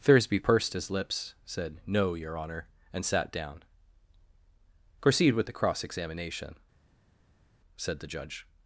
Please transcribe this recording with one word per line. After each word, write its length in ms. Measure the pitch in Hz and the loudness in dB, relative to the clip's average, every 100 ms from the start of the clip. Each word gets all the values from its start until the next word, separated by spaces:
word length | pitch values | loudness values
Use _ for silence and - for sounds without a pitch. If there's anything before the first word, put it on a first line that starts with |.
Thursby 380 | - 131 - 98 | 8 6 6 0
pursed 380 | - 113 - | 4 4 2
his 160 | 92 - | -6 -4
lips, 440 | 95 - - - - | -4 -4 -8 -10 -18
said, 360 | - - 82 78 | -10 -6 -6 -8
"No, 300 | - 104 95 | -2 2 2
Your 220 | 85 80 82 | 0 -6 -6
Honor," 320 | 80 82 - _ _ | -6 -8 -10 _ _
and 120 | 92 | -6
sat 280 | 92 95 - | -2 -2 -2
down. 320 | 85 76 76 - _ _ _ _ _ _ _ _ _ _ _ _ - | -6 -8 -12 -20 _ _ _ _ _ _ _ _ _ _ _ _ 0
"Proceed 340 | 143 - 156 | 2 6 4
with 120 | 113 - | 4 -2
the 60 | |
cross 300 | - 98 - | 0 -2 -2
examination," 720 | - - 82 82 85 - 73 78 _ _ _ _ _ _ _ _ _ _ _ - | -8 -8 -8 -6 -8 -8 -12 -14 _ _ _ _ _ _ _ _ _ _ _ -10
said 240 | - 78 | -8 -8
the 100 | 76 | -8
judge. 340 | 80 69 - - _ | -10 -10 -14 -18 _